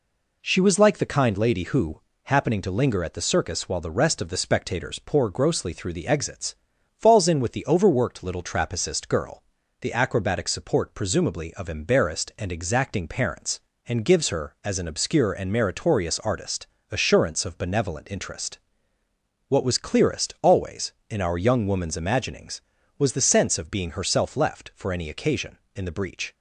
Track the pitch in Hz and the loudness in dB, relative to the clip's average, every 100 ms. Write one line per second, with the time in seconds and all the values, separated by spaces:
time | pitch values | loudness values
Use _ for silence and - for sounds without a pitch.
0 | _ _ _ _ - - 190 185 208 202 | _ _ _ _ -2 4 4 6 6 6
1 | 123 143 123 98 117 92 85 - 80 - | 0 2 2 2 2 0 0 0 0 -6
2 | _ _ - 139 - 104 95 95 139 98 | _ _ 0 0 2 -2 -2 0 0 0
3 | 80 - - 185 - 82 - 90 82 85 | -4 -6 0 0 0 -6 -4 -4 -2 0
4 | 156 - 87 87 - 110 - 87 65 - | 0 0 -4 -6 0 -2 0 -8 -6 -12
5 | - 151 113 87 147 165 90 80 92 85 | 0 0 0 0 0 0 -6 -8 -8 -6
6 | - 147 - - - - _ _ _ _ | -2 -2 -2 -8 -12 -12 _ _ _ _
7 | 220 226 170 156 117 - - 175 202 123 | 6 6 6 2 0 -4 0 4 6 4
8 | 110 - 90 90 - 92 82 87 - - | 0 -4 -6 -6 -4 -2 -2 -2 -4 -6
9 | - 113 71 - _ _ _ _ 127 117 | 0 -2 -2 -14 _ _ _ _ -4 0
10 | 131 123 95 87 - - - 143 - - | 2 2 0 -2 -2 -6 0 0 0 -4
11 | 98 135 170 87 80 - 82 78 78 131 | 0 2 0 -2 -10 -8 -8 -8 0 2
12 | 90 82 - - 101 85 85 120 135 104 | 2 -2 -10 -8 -8 -6 -2 -2 0 -4
13 | 80 - 101 - - - _ _ - 120 | -6 -2 -2 -2 -8 -10 _ _ -4 -2
14 | 107 180 - 85 73 _ 104 95 85 78 | 2 2 2 -4 -8 _ -6 -4 -4 -4
15 | - 160 107 - 95 113 101 - 175 135 | 0 2 2 0 -2 0 0 0 0 0
16 | 85 - 107 85 - - - _ _ 104 | 0 -4 -4 -4 -6 -10 -12 _ _ -4
17 | - 202 92 78 92 - 90 104 95 73 | 4 4 4 -2 -8 -4 -2 0 -2 -6
18 | 64 98 - - - - _ _ _ _ | -8 -10 -10 -10 -10 -12 _ _ _ _
19 | _ _ _ _ _ 135 127 - - 247 | _ _ _ _ _ 0 2 -2 2 4
20 | 135 - - - 170 156 73 - - _ | 4 2 -8 2 4 4 2 -10 -12 _
21 | _ 107 87 87 107 127 98 98 82 80 | _ -2 0 2 2 2 2 0 -2 -4
22 | 85 127 - 73 - - _ _ _ _ | -2 -2 -2 -12 -14 -16 _ _ _ _
23 | 139 127 - 226 139 - 82 101 85 95 | -2 2 4 4 2 -2 -4 -4 -4 -4
24 | 90 131 95 127 156 - - _ 101 87 | -2 0 0 0 -2 -2 -20 _ -4 -4
25 | 78 - 156 123 - - _ - 104 - | -6 -4 -2 -2 -6 -14 _ -8 -6 -4
26 | 92 - - _ | -6 -6 -10 _